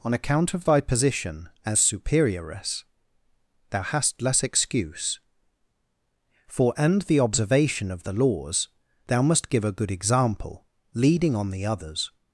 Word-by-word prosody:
On 115 - -2
account 150 +9 0
of 180 -2 -6
thy 150 -3 +5
position 115 - -1 0.2
as 110 -1 +2
superioress 105 - +1 0.9
thou 100 -1 -4
hast 140 +3 0
less 130 +2 +3
excuse; 80 -10 -1 1.3
for 125 -2 +1
and 175 +7 +3
the 155 -5 +3
observation 115 -2 +1
of 90 -1 -11
the 100 - -8
laws 130 0 0 0.4
thou 125 0 +1
must 155 +2 +3
give 120 -7 0
a 105 - -1
good 100 +1 -5
example, 110 +3 -1 0.3
leading 150 +3 +2
on 100 -1 -3
the 95 +1 -7
others. 80 -7 -5
120 Hz, 135 wpm, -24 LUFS, 100-145 Hz, 1.3 s, thy